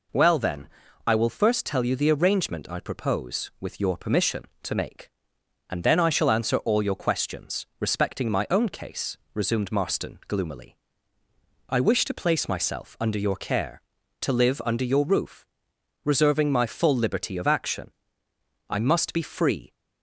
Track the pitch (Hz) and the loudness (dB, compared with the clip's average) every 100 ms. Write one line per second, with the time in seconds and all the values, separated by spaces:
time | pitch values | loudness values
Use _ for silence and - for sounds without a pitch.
0 | _ 127 165 160 107 73 69 - - _ | _ 2 4 4 0 -4 -12 -20 -20 _
1 | - 113 117 - 214 240 - 135 123 127 | 0 2 2 2 0 2 -2 -2 0 0
2 | 147 147 175 202 - 80 - 87 - 90 | 2 2 2 2 -2 -6 -6 -8 -6 -6
3 | 143 98 62 - - _ 95 - 98 85 | -2 -2 -4 -8 -10 _ -10 -2 -2 0
4 | - 143 - - - _ - 107 82 - | 0 0 0 -4 -12 _ -4 -4 -4 -10
5 | - _ _ _ _ _ _ 90 120 165 | -20 _ _ _ _ _ _ -2 2 2
6 | 165 - 147 113 113 127 - 107 101 98 | 2 2 2 2 0 -2 0 0 0 -2
7 | - 98 - - 50 - - _ 101 - | -2 -2 -4 -8 -8 -10 -10 _ -2 0
8 | 151 - 117 98 104 196 233 - - - | 0 0 0 0 2 0 0 -4 -12 -8
9 | - - _ 107 101 110 101 104 90 - | -8 -10 _ -4 0 0 0 -2 0 -4
10 | 67 52 - 101 85 65 - _ _ _ | -6 -12 -4 -2 -2 -6 -14 _ _ _
11 | _ _ _ _ _ _ _ 131 143 247 | _ _ _ _ _ _ _ 0 2 2
12 | - - 180 165 - 92 - 64 - - | 0 -2 0 0 0 -2 -2 -4 -10 -4
13 | 113 104 101 95 - 123 69 58 _ _ | -2 0 0 -2 -2 -2 -2 -10 _ _
14 | _ _ - 123 123 143 117 117 127 135 | _ _ -2 4 4 2 -2 0 2 2
15 | 147 180 78 - _ _ _ _ _ _ | 2 0 0 -12 _ _ _ _ _ _
16 | 143 143 151 147 147 131 120 - 160 131 | 0 4 4 4 2 2 0 2 2 4
17 | 113 95 - 92 110 151 - - - _ | 2 0 -4 -2 0 0 -2 -8 -10 _
18 | _ _ _ _ _ _ _ 104 120 165 | _ _ _ _ _ _ _ -2 2 2
19 | - 170 - - 156 87 57 _ _ _ | 0 -4 -6 0 0 0 -6 _ _ _